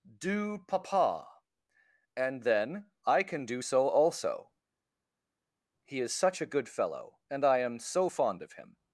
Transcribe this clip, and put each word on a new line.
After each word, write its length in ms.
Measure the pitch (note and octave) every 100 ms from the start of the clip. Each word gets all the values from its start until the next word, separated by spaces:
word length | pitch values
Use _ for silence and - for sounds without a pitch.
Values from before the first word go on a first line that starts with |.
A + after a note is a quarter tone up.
"Do, 600 | - G#2+ F3 G#3 G#3 G#3 F#3+
papa, 640 | F#3 F#3+ G3 C3 E2 - - _ _ _ _ _ _ _ -
and 240 | C3 C3
then 480 | A2+ G#2+ A2+ G3 G3+ _
I 160 | - D#3+
can 240 | F#3+ D#3+
do 160 | A#2+ B2
so 300 | B2 C3 C3
also. 640 | B2+ E3 - E2 A#1 - _ _ _ _ _ _ _ _ _ _ _ _ _
He 160 | _ C3+
is 140 | A#2+
such 260 | - F#3 F#3
a 60 | D#3
good 240 | - A2+
fellow, 480 | - F#2 C#2 - _ _
and 140 | C#3
I 140 | C#3 B2+
am 200 | B2 A#2
so 280 | - F3+ F#3
fond 380 | - B2 F2+
of 100 | -
him." 240 | - - _ _